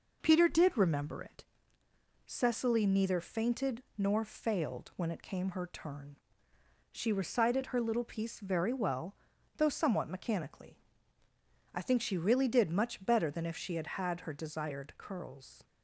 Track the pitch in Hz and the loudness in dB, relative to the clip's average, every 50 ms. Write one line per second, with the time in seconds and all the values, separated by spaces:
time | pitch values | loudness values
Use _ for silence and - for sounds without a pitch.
0 | _ _ _ _ - - 320 311 339 339 - 320 349 370 - 247 190 170 156 143 | _ _ _ _ 4 6 6 8 6 6 6 6 4 4 6 4 2 4 2 0
1 | 143 151 160 - - - _ - - _ _ _ _ _ _ _ _ _ _ _ | -2 -6 -8 -10 -10 -12 _ -20 -20 _ _ _ _ _ _ _ _ _ _ _
2 | _ _ _ _ _ - - - - 240 226 - - 247 233 226 214 196 190 196 | _ _ _ _ _ -16 -2 2 2 2 2 2 0 2 4 4 4 4 4 4
3 | 190 180 185 175 - - - 226 220 240 233 - 269 269 240 226 - _ _ - | 4 2 2 -2 -2 -4 -4 -2 0 0 0 0 -2 -2 -2 -4 -12 _ _ -2
4 | 196 202 208 214 220 - - - - 226 214 185 156 117 - - - - - - | 0 2 2 0 -2 -4 -10 -4 -2 0 0 0 0 -2 -4 -8 -12 -12 -6 -4
5 | 175 165 165 - - - 202 180 180 190 170 185 180 175 - - - 151 139 143 | -2 -2 -4 -6 -8 -6 -6 -4 -4 -4 -4 -6 -8 -8 -10 -12 -10 -10 -10 -10
6 | 139 143 143 _ _ _ _ _ _ _ _ _ _ _ _ _ _ _ - - | -12 -14 -18 _ _ _ _ _ _ _ _ _ _ _ _ _ _ _ -12 -4
7 | - 226 208 196 180 - - - 226 240 247 269 262 - - 247 233 226 220 240 | -2 0 0 0 -2 -2 0 2 2 2 2 0 -2 0 -2 -2 0 0 0 -2
8 | 233 - - 220 214 226 - - 202 185 190 175 170 214 262 262 226 151 131 127 | -4 -4 -6 -6 -6 -6 -8 -12 -4 -2 0 0 2 0 0 0 0 0 0 -2
9 | 151 196 - _ _ _ _ _ _ _ _ - 302 302 - - - 269 208 160 | -6 -8 -12 _ _ _ _ _ _ _ _ 0 0 2 2 2 2 2 2 2
10 | 135 143 170 - - - 220 180 147 - - - - - - _ _ _ _ _ | 0 -2 -6 -6 -2 -2 -2 -2 -2 -6 -10 -16 -18 -20 -20 _ _ _ _ _
11 | _ _ _ _ _ _ _ _ _ _ _ _ _ _ - - 180 - 262 240 | _ _ _ _ _ _ _ _ _ _ _ _ _ _ -6 -6 0 2 0 2
12 | - - 196 175 160 190 240 254 269 240 214 254 202 156 170 185 226 240 - - | 2 -2 -2 0 2 4 4 4 2 4 4 4 4 4 2 0 0 -2 -4 -6
13 | 190 - 233 220 175 147 147 170 165 165 165 - - - 170 165 156 - - - | 0 2 2 2 2 0 -2 -2 -4 -4 -6 -6 -6 -4 -4 -4 -4 -6 -6 -4
14 | 185 180 175 170 - - 143 147 165 151 - 160 151 156 139 139 139 - - - | -2 -2 -4 -4 -6 -8 -6 -6 -8 -6 -4 -4 -4 -4 -4 -6 -8 -12 -16 -18
15 | - - 196 180 165 - 131 139 127 - - - - _ _ _ | -12 -10 -8 -8 -8 -10 -12 -14 -18 -20 -20 -20 -20 _ _ _